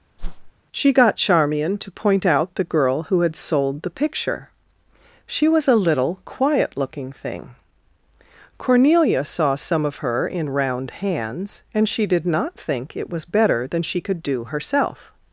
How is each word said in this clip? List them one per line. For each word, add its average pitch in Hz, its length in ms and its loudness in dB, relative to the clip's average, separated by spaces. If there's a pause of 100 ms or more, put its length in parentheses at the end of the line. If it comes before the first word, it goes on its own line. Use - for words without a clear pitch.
(720)
She 277 200 2
got 240 240 4
Charmian 156 640 0
to - 120 -12
point 196 340 0
out 160 300 2
the 185 100 -2
girl 143 380 0
who 175 200 0
had 165 140 0
sold 139 460 -2
the - 80 -6
picture; 135 640 -4 (760)
she - 220 0
was 320 200 4
a 254 80 6
little, 170 500 2
quiet 269 520 0
looking 135 340 -6
thing; 123 440 -10 (1040)
Cornelia 254 680 4
saw 143 300 0
some 151 280 -2
of 147 140 -4
her 131 300 0
in 156 240 -4
round 131 400 -2
hands 160 720 -4 (100)
and 214 160 2
she 220 160 0
did 175 220 0
not 175 260 0
think 131 420 -6
it 156 140 -6
was 160 160 -4
better 147 420 2
than 170 140 -2
she - 180 -4
could 175 220 -4
do 131 220 -2
herself. - 680 -4 (220)